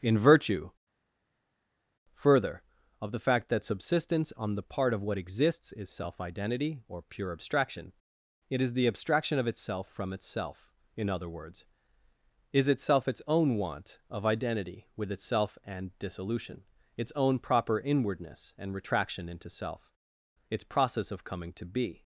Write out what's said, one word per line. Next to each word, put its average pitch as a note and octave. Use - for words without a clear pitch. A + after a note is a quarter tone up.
In A2
virtue, G#2+
further, G#2+
of G2+
the A2+
fact A#2+
that G#2+
subsistence D#3+
on G#2
the G2+
part B2+
of G2+
what G2+
exists G2+
is G#2
self -
identity A#2
or F2
pure F#2+
abstraction, F2+
it C3
is B2
the B2
abstraction D3
of A#2+
itself G2
from F#2+
itself, -
in G#2
other F2
words, E2
is C#3
itself C#3
its -
own D3+
want E2
of G#2
identity A2
with G#2
itself G#2+
and F#2+
dissolution, G2+
its A#2
own C3+
proper A#2
inwardness G2+
and G2
retraction F#2+
into F2
self, -
its A2
process B2
of G2
coming F2
to -
be. G2+